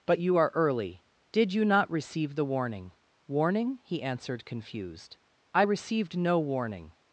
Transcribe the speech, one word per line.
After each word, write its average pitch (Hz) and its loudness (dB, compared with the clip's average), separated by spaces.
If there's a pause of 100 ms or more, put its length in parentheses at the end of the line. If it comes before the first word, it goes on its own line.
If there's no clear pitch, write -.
"But 170 2
you 180 2
are 160 4
early. 120 0 (280)
Did 208 2
you 214 2
not 202 4
receive 156 -4
the 147 0
warning?" 117 -4 (360)
"Warning?" 196 0
he 160 -4
answered, 127 -6
confused. 104 -10 (360)
"I 185 4
received 202 0
no 175 2
warning." 117 -4 (200)